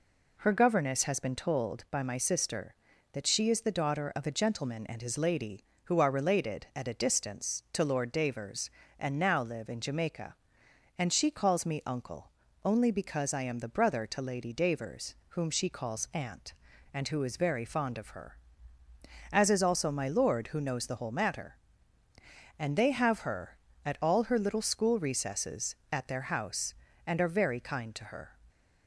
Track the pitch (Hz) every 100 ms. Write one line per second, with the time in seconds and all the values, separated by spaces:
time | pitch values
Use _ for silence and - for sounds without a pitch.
0 | _ _ _ _ 208 196 247 220 139 131
1 | - 139 131 127 - 147 113 113 - 143
2 | 131 123 - 175 - 107 - _ _ _
3 | _ 143 - - 220 220 220 180 151 151
4 | 143 - 147 143 214 208 131 113 107 113
5 | 120 131 165 165 110 95 _ _ - 170
6 | 143 135 151 202 113 95 - 135 123 113
7 | 269 - 104 98 - - _ - 151 131
8 | 120 156 151 113 101 104 - - - -
9 | 143 139 190 160 117 117 110 120 143 147
10 | 165 - 104 - _ _ _ _ _ -
11 | 175 - - - 196 175 165 151 - 123
12 | - 80 - _ _ _ 185 226 240 202
13 | - 156 139 143 127 120 117 - 226 127
14 | 110 - 127 123 117 117 175 156 101 67
15 | - - _ - 165 - 185 - 123 110
16 | - 170 123 90 - - - - - 139
17 | 135 151 131 - 175 131 117 160 139 113
18 | 101 95 58 - - - - - - -
19 | - - - 190 202 202 180 175 160 143
20 | 135 185 262 117 110 156 139 123 - 120
21 | 117 135 208 131 82 - _ _ _ _
22 | _ - - - - - 147 147 254 240
23 | 240 220 143 95 90 - _ - 143 143
24 | 160 202 226 240 196 220 - - 220 233
25 | 147 123 - 98 - - - - _ 143
26 | - 131 135 156 98 - - - - _
27 | - 165 175 180 175 120 - 135 113 -
28 | 107 - - - - _ _ _